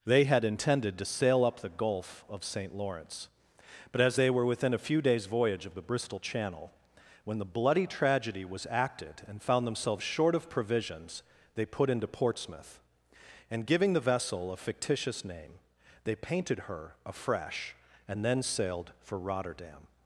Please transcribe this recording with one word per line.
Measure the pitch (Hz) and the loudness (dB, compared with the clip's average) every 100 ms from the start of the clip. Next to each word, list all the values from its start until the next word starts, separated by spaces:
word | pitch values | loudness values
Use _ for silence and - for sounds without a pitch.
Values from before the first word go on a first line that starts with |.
They | - 131 | 6 6
had | 139 131 | 8 4
intended | 110 104 - 143 110 92 | 4 0 2 2 2 -4
to | |
sail | 98 - 127 131 | -6 2 4 6
up | 120 - | 4 2
the | 98 | -12
Gulf | 82 110 95 - - - | -2 -2 -2 -6 -18 -12
of | 101 | -10
Saint | - 104 95 | -6 -6 -6
Lawrence; | 98 101 85 - - - _ _ _ - - - | -6 -6 -6 -10 -14 -14 _ _ _ -20 -20 -6
but | 120 | 2
as | 127 | 4
they | 131 131 | 6 4
were | 123 | 4
within | 123 120 131 | 2 2 2
a | 117 | 0
few | - 151 | 2 2
days' | 135 117 | 4 2
voyage | 95 117 117 95 | 2 2 2 0
of | 92 | -6
the | 92 | -12
Bristol | 87 123 - 98 | -4 -4 -2 -8
Channel, | - 120 101 80 78 _ _ - - - | -4 -2 -4 -6 -14 _ _ -20 -20 -14
when | - 110 | -6 -4
the | 98 | -2
bloody | 113 123 156 180 | 2 4 4 0
tragedy | - 139 135 113 95 | 2 2 2 0 -8
was | 92 95 - | -8 -8 -2
acted, | 117 131 - 78 78 | 0 -2 -4 -14 -14
and | - 104 | -14 -8
found | - 123 | 2 2
themselves | 120 107 - 101 | 2 -2 -2 -2
short | - - 165 | -2 2 4
of | 165 165 | 2 -2
provisions, | - 107 117 - 82 82 - _ _ _ | -4 0 0 0 -10 -12 -16 _ _ _
they | - | -4
put | 107 - 135 | -4 2 2
into | 120 104 | 2 -2
Portsmouth; | - 123 - - 80 - - _ _ _ - - - _ | 0 0 0 -10 -14 -18 -20 _ _ _ -20 -20 -20 _
and, | 113 | -6
giving | 110 170 196 | 2 4 4
the | 170 123 | 4 2
vessel | 123 - 95 90 | 2 0 -4 -6
a | 92 | -6
fictitious | - - - 143 - - | -6 -6 -2 0 0 -6
name, | 98 87 76 - _ _ - - | -10 -12 -16 -20 _ _ -20 -8
they | - | -4
painted | 107 - 175 180 120 - | -4 -2 -4 0 -4 -4
her | 85 80 - | -10 -10 -14
afresh, | - - - 104 76 - - - _ - - | -14 -6 -2 -2 -2 -10 -10 -14 _ -20 -8
and | 101 | -2
then | 117 127 | 0 0
sailed | 127 - 95 87 87 - | -2 -2 -2 -2 -8 -18
for | - 98 | -10 -6
Rotterdam. | 92 95 90 76 85 73 - _ | -4 -4 -6 -10 -16 -18 -20 _